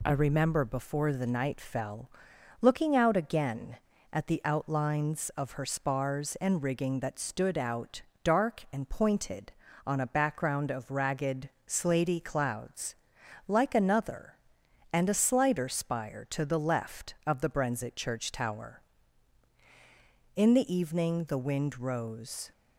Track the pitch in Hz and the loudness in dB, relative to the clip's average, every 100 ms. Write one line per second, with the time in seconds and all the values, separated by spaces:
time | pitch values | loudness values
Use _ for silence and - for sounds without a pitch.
0 | - 143 147 151 160 160 117 127 - 151 | 2 4 4 4 4 2 0 -4 -4 0
1 | 151 135 120 123 139 - - 120 104 107 | 0 0 -2 0 -2 -4 -6 -6 -6 -10
2 | 123 - - - - - 240 247 320 269 | -14 -20 -20 -20 -20 4 4 4 2 4
3 | 233 202 156 160 139 110 98 120 _ _ | 6 4 2 0 0 -4 -10 -16 _ _
4 | _ 156 - 160 151 151 - 156 151 151 | _ -6 -2 -2 0 -2 0 0 2 0
5 | 147 156 - - 135 - 135 - - 135 | 0 -2 -6 -6 -6 -6 -6 -4 -2 0
6 | 139 143 147 - 190 185 135 127 131 131 | 0 -2 -4 -2 0 2 0 0 -2 0
7 | 131 - - - 190 160 120 120 - - | -4 -6 -8 0 0 0 -2 -4 -6 -14
8 | - _ - 165 226 - - 139 135 - | -18 _ 2 4 2 -4 -10 -8 -6 2
9 | 214 208 - - 202 - - - - 139 | 2 2 -2 -10 -12 -20 -20 -12 -4 -2
10 | 127 151 151 - 160 143 143 131 120 135 | 0 2 0 0 0 0 -2 -4 -4 -2
11 | 135 135 139 131 135 _ - - 175 170 | 0 0 -2 -4 -8 _ -6 -2 4 4
12 | 170 175 - 151 143 107 120 - - - | 4 0 -2 0 0 -2 -10 -12 -12 -12
13 | _ _ - - - 208 277 233 190 214 | _ _ -20 -18 0 2 4 4 4 2
14 | - 123 - _ _ _ _ _ - 170 | 0 -12 -16 _ _ _ _ _ -2 0
15 | 185 196 - 254 269 196 127 - - 120 | 2 2 2 4 4 2 -2 -4 -4 -6
16 | 107 107 107 - 147 160 151 151 - - | -6 -12 -8 -4 0 0 2 0 0 -14
17 | - - - 139 156 143 123 120 123 - | -16 -6 -4 -2 0 0 0 -2 -6 -6
18 | - 113 - - 117 107 113 - _ _ | -6 -4 -6 -4 -4 -4 -12 -16 _ _
19 | _ _ _ _ _ _ - - - - | _ _ _ _ _ _ -20 -20 -20 -20
20 | - _ _ - 220 247 - 180 165 170 | -20 _ _ 4 6 6 4 0 0 0
21 | 165 170 160 139 131 139 143 127 127 123 | 0 0 -2 -2 0 0 0 -2 -4 -4
22 | 113 113 113 - - _ _ | -4 -8 -10 -12 -12 _ _